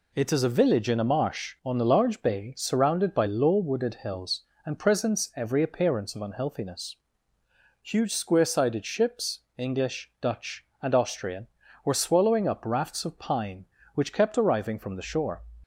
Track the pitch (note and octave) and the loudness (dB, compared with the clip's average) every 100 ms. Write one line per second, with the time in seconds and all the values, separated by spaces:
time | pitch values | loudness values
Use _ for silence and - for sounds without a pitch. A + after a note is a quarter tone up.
0 | _ - C#3 D3 B2 A#2+ C#4 C3+ A2 A#2 | _ -4 0 2 2 4 4 4 2 0
1 | A2+ D3+ G#2+ - - - C3 B2 A#2 D3+ | 2 2 0 -2 -12 -10 -4 0 4 4
2 | B3 G#3 A#2+ G2 G#2+ - - B2+ C#3 F3 | 4 0 -2 -2 -8 -8 -2 2 2 2
3 | F#3+ A2+ G#2 G#2 C#3+ G3+ E3 C3 B2 - | 0 2 0 2 4 2 0 -2 -2 -4
4 | A2 F#2 F#2 - _ _ - D3 G3+ G3+ | -8 -8 -6 -8 _ _ -10 0 2 2
5 | A3 G#3 - - A2+ C3+ D#3 - F3+ A#2 | 0 -2 -4 -6 -2 0 0 0 0 0
6 | G2+ G#2 G#2 G2 C#3 - F#2+ F2 - - | -4 -8 -8 -6 -6 -6 -10 -10 -14 -14
7 | _ _ _ _ _ _ _ _ - G#3 | _ _ _ _ _ _ _ _ -4 -2
8 | A3+ - - E3 D#3+ - B2+ A2+ - - | 0 -4 2 4 4 2 2 0 -6 0
9 | A#3+ - - - _ - B2+ C3 B2+ - | 0 0 -8 -8 _ -8 -4 0 -2 -4
10 | - _ B2 A2+ - - _ _ C3+ B2+ | -14 _ -4 -4 -10 -14 _ _ 2 2
11 | A#2 - G2 F#2 A#2 _ _ - - C3+ | 2 -4 -8 -8 -12 _ _ -6 -2 -2
12 | - E3+ G#3 A3+ F3+ - A2+ A#2+ D#3+ - | 2 4 4 2 0 -2 -2 -2 -2 -6
13 | E3 - - C3+ G2+ F#2 F#2+ _ - - | -8 -10 -4 -2 -2 -10 -18 _ -8 -4
14 | C#3+ - G#3+ A#3+ G#3 A2 A2 A2 G#2 F#2+ | -2 2 2 4 2 2 0 -6 -2 -2
15 | - D#3+ C3+ E2+ - - | -2 -4 -4 -6 -12 -20